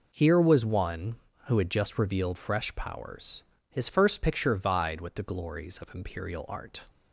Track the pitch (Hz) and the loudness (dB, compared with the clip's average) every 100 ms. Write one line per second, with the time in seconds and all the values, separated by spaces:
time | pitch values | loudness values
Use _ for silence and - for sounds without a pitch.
0 | _ - 151 175 165 147 110 104 87 82 | _ 2 4 6 8 6 6 0 0 -4
1 | 113 117 _ _ - 117 90 107 101 - | -8 -8 _ _ 0 2 2 0 0 0
2 | 101 98 90 90 - 104 - - - - | 0 0 -2 -4 -4 -4 -4 -6 -8 -10
3 | - - - - _ _ _ - - - | -14 -10 -10 -10 _ _ _ -4 0 4
4 | 202 - 160 - 143 101 98 92 80 80 | 4 4 -2 0 0 0 2 0 0 -4
5 | 87 - 104 90 85 78 80 - - 90 | -8 -8 -6 -6 -6 -10 -10 -10 -10 -12
6 | 92 - 90 85 - - - - - _ | -10 -10 -8 -8 -8 -10 -10 -14 -14 _
7 | _ | _